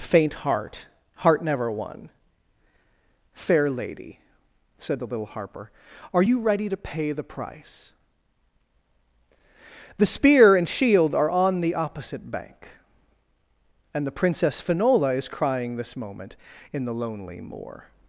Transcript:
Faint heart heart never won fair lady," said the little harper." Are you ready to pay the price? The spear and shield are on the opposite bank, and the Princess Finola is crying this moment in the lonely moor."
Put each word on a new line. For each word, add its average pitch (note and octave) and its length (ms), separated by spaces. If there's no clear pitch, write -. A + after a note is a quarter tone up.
Faint D#3 300
heart - 540
heart E3 260
never B2+ 280
won - 380
fair D3 340
lady," G#2 500
said C#3+ 180
the B2 80
little A2 220
harper." G#2 420
Are F3+ 100
you A#3+ 180
ready G#3 300
to F#3 80
pay D#3 340
the C#3+ 200
price? - 600
The G#3 80
spear B3+ 500
and F3 140
shield F#3 440
are D3+ 160
on F#3 300
the E3+ 160
opposite C#3+ 560
bank, - 460
and D3 140
the C3+ 120
Princess E3+ 420
Finola F3 540
is C3+ 120
crying B2+ 480
this A#2 220
moment G2+ 400
in C3+ 140
the A#2+ 80
lonely G#2 480
moor." - 480